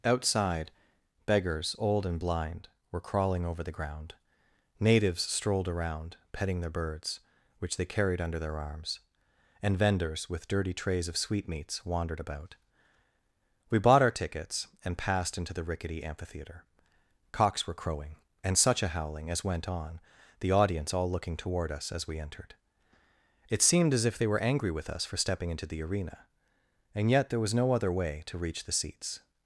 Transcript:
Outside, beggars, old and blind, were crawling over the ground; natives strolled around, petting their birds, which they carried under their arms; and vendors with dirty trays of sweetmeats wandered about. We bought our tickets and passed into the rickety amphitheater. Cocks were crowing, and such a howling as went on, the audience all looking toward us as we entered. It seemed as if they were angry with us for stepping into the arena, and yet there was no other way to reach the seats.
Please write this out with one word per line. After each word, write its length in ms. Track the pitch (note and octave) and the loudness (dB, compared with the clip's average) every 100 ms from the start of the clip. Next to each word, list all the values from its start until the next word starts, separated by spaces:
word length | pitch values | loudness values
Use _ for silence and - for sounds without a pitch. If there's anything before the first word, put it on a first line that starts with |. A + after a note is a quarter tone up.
Outside, 680 | B2 B2 - A2+ G2 E2 D#2 _ _ _ _ _ - | 2 2 2 2 2 0 -4 _ _ _ _ _ 2
beggars, 480 | G#2 F2+ D#2 - - | 4 4 -2 -4 -2
old 300 | A2 G#2 F#2+ | 2 2 0
and 120 | E2+ | -2
blind, 500 | F2 E2+ D#2 E2 - _ _ | 0 0 -2 -6 -14 _ _
were 100 | F2 | -8
crawling 440 | - G2+ F#2+ F#2 | -2 0 2 0
over 160 | E2+ E2+ | -2 -4
the 160 | D#2 D#2+ | -8 -6
ground; 380 | D2+ D2+ D#2 - _ _ _ _ _ _ | -8 -8 -12 -16 _ _ _ _ _ _
natives 420 | G#2+ A2+ G2+ F2 | 4 6 4 0
strolled 460 | - - G#2+ G2 F#2 | -4 -2 0 0 0
around, 500 | E2+ E2 D#2 E2 - _ | -2 -2 -4 -8 -14 _
petting 300 | - F#2+ F2+ | -4 -2 0
their 100 | E2+ | -2
birds, 480 | E2+ D#2+ D#2 - - _ _ _ _ | -2 -4 -4 -8 -10 _ _ _ _
which 180 | - - | -6 -4
they 80 | |
carried 340 | F2+ - G2 F2 | -2 2 2 2
under 200 | E2+ E2 | -2 -2
their 180 | D#2+ D#2 | -4 -4
arms; 440 | D2 D2+ E2+ - _ _ _ _ _ _ | -6 -8 -8 -10 _ _ _ _ _ _
and 160 | G2+ F#2 | 0 4
vendors 500 | G#2 G2 E2 D#2 - | 4 4 0 -4 -6
with 200 | F2 - | -6 -2
dirty 260 | G2 F#2+ | 0 0
trays 340 | F2+ - F#2 E2+ | -2 0 0 0
of 100 | E2+ | -4
sweetmeats 680 | - G#2 F2+ D#2+ C#2+ - | 0 -2 -2 -6 -6 -8
wandered 340 | E2+ E2+ E2 D#2+ | -2 -2 0 -4
about. 360 | D#2+ D2 D#2+ - _ _ _ _ _ _ _ _ _ _ _ | -6 -10 -12 -18 _ _ _ _ _ _ _ _ _ _ _
We 80 | A2 | 4
bought 240 | A2+ C3+ | 8 8
our 80 | B2+ | 6
tickets 560 | - E2+ D#2 - - - _ | 2 -6 -6 -6 -8 -8 _
and 140 | F#2 E2+ | -6 -4
passed 400 | - F#2+ F2+ - | 0 0 0 -4
into 160 | E2+ | -6
the 100 | F2 | -6
rickety 400 | E2 E2 E2 D#2+ | -6 -6 -6 -6
amphitheater. 600 | D#2 D2+ - C#2+ - - _ _ _ _ _ _ _ | -8 -10 -12 -12 -14 -16 _ _ _ _ _ _ _
Cocks 360 | - G#2 - - | 4 4 4 -6
were 80 | |
crowing, 400 | E2 - D2+ D2 D#2 _ _ | -4 -4 -4 -6 -14 _ _
and 140 | F#2+ F#2 | 0 4
such 240 | C3 A#2+ | 4 4
a 140 | F#2+ | 0
howling 340 | E2 D#2 D2+ D#2+ | -2 -4 -6 -4
as 140 | E2+ | -2
went 260 | G2 F2 F2 | 0 -2 -2
on, 300 | F2+ D#2 E2 - - - _ | -6 -6 -10 -16 -20 -20 _
the 120 | F#2 | 2
audience 440 | F#2+ G2+ E2 D2+ | 6 4 2 -2
all 160 | F#2 F2+ | 0 0
looking 260 | F2+ - D#2+ | -2 -4 -4
toward 340 | F#2 F2+ E2 | -2 -2 -2
us 200 | C#2+ - | -4 -6
as 160 | F2 - | -8 -6
we 120 | D#2+ | -8
entered. 360 | D2+ - - - _ _ _ _ _ _ _ _ _ | -8 -12 -16 -20 _ _ _ _ _ _ _ _ _
It 120 | G#2+ | 2
seemed 320 | - F3 E3 | 4 6 4
as 100 | C3 | 4
if 140 | A#2 - | 2 2
they 100 | A2 | 2
were 140 | G#2 | 2
angry 300 | A2+ C#3+ G#2+ | 2 2 0
with 180 | D#2 - | -2 -4
us 160 | D#2 | -6
for 120 | - F#2+ | -6 -2
stepping 340 | - F#2 F2 | -2 0 -2
into 160 | D#2+ D2+ | -4 -6
the 160 | D#2+ | -6
arena, 420 | D#2 G2+ F2 - - _ _ _ _ _ _ | -4 -4 -4 -10 -20 _ _ _ _ _ _
and 160 | G#2+ A2 | 0 4
yet 180 | C3+ C3+ | 4 4
there 100 | A#2 | 0
was 140 | G#2+ | 2
no 200 | A#2 B2+ | 2 4
other 180 | A#2+ G2 | 2 2
way 320 | F2+ E2+ D2+ | 0 -2 -4
to 140 | - F2 | -8 -4
reach 240 | E2+ - | -4 -4
the 80 | - | -4
seats. 480 | - D#2 - - - _ _ | -4 -4 -10 -12 -12 _ _